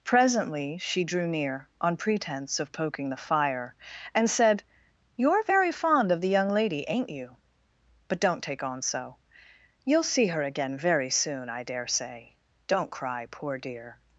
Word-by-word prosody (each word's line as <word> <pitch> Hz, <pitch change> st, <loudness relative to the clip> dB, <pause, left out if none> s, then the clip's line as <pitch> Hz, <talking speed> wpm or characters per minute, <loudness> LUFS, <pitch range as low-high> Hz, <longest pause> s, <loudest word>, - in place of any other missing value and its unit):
Presently 210 Hz, -, +3 dB
she 185 Hz, -1 st, 0 dB
drew 175 Hz, +1 st, -1 dB
near, 140 Hz, -4 st, -3 dB
on 170 Hz, 0 st, +1 dB
pretence 160 Hz, -10 st, -2 dB
of 150 Hz, -2 st, -5 dB
poking 145 Hz, -3 st, -4 dB
the -, -, -4 dB
fire, 135 Hz, -6 st, 0 dB, 0.4 s
and 225 Hz, +1 st, +5 dB
said 215 Hz, -2 st, +4 dB, 0.5 s
"You're 310 Hz, -, +4 dB
very 385 Hz, -3 st, +4 dB
fond 300 Hz, -, +3 dB
of 175 Hz, -1 st, +2 dB
the 185 Hz, -, 0 dB
young 195 Hz, 0 st, +3 dB
lady, 205 Hz, -8 st, 0 dB
ain't 245 Hz, -1 st, -1 dB
you? 125 Hz, -4 st, -11 dB, 0.7 s
But -, -, -2 dB
don't -, -, +2 dB
take 140 Hz, 0 st, -6 dB
on 130 Hz, -1 st, -6 dB
so. -, -, -3 dB, 0.7 s
You'll 310 Hz, +5 st, +4 dB
see 255 Hz, -9 st, +3 dB
her 160 Hz, -3 st, -1 dB
again 140 Hz, -1 st, -3 dB
very 165 Hz, -5 st, +2 dB
soon, 130 Hz, -2 st, +1 dB
I 120 Hz, +1 st, -6 dB
dare 125 Hz, 0 st, -6 dB
say. 120 Hz, -1 st, -3 dB, 0.3 s
Don't -, -, 0 dB
cry, 125 Hz, -3 st, -6 dB
poor 140 Hz, -3 st, -6 dB
dear!" 120 Hz, -3 st, -12 dB
155 Hz, 165 wpm, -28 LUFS, 135-215 Hz, 0.7 s, and